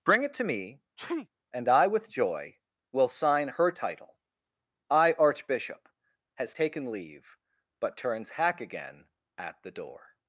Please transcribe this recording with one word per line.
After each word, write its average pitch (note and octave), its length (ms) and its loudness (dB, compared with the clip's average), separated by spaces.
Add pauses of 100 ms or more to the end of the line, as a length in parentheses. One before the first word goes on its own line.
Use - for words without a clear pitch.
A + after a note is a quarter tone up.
Bring A3+ 200 4
it C#4+ 120 -4
to C4 80 -4
me, A#2+ 360 -4 (760)
and B2 120 -4
I C#3 220 6
with G#3+ 220 -2
joy D#2+ 480 -2 (340)
will C3 160 4
sign D3 400 0
her E3+ 240 2
title - 480 -8 (720)
I D#3+ 220 6
ARCHBISHOP - 720 0 (480)
(has - 220 -8
taken D#3 360 -2
leave, D#2+ 460 -10 (440)
but G#2+ 180 -4
turns A2+ 320 -4
hack E3+ 320 -2
again D2 460 -12 (320)
at E2+ 240 -12
the F#2 80 -12
door) D#2+ 460 -14 (120)